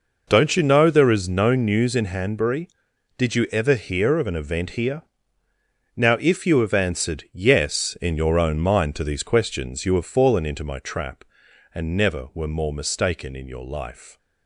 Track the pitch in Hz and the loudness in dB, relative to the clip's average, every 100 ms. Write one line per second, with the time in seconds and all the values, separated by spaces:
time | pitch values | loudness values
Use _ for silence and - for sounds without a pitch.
0 | _ _ _ 104 147 190 143 139 165 151 | _ _ _ 4 4 2 4 6 6 6
1 | 131 110 92 92 110 131 110 104 120 120 | 4 4 0 0 2 2 2 2 2 0
2 | 101 95 92 107 113 139 175 _ _ _ | -2 -4 -6 -2 -2 -2 -8 _ _ _
3 | _ - 123 120 110 107 123 123 - 90 | _ -4 0 0 0 0 0 0 0 0
4 | 110 165 113 85 73 82 90 - 120 147 | 0 0 -2 -4 -4 -4 -4 -4 -4 -6
5 | _ _ _ _ _ _ _ _ _ - | _ _ _ _ _ _ _ _ _ 0
6 | 117 113 143 - 185 143 110 101 92 85 | 2 4 2 0 2 2 4 2 0 -2
7 | - 78 - 90 104 131 73 - - - | -4 -6 -10 -2 2 4 2 -4 -6 -4
8 | 87 78 80 85 82 78 87 101 76 - | -2 0 2 2 2 0 2 2 0 -4
9 | 76 73 - 117 - - 64 65 92 92 | -6 -6 0 0 0 -8 -10 -6 0 0
10 | - - 131 104 78 73 76 67 - - | 0 2 2 2 -2 -6 -8 -10 -8 -8
11 | 69 - - _ _ _ _ 87 82 92 | -8 -12 -20 _ _ _ _ -6 -4 0
12 | 104 76 64 82 78 78 78 73 71 - | 0 -2 -10 -8 -6 -4 -4 -6 -8 -2
13 | 95 87 69 67 65 64 65 71 64 - | -2 -2 -10 -12 -12 -14 -10 -10 -10 -14
14 | - _ _ _ | -20 _ _ _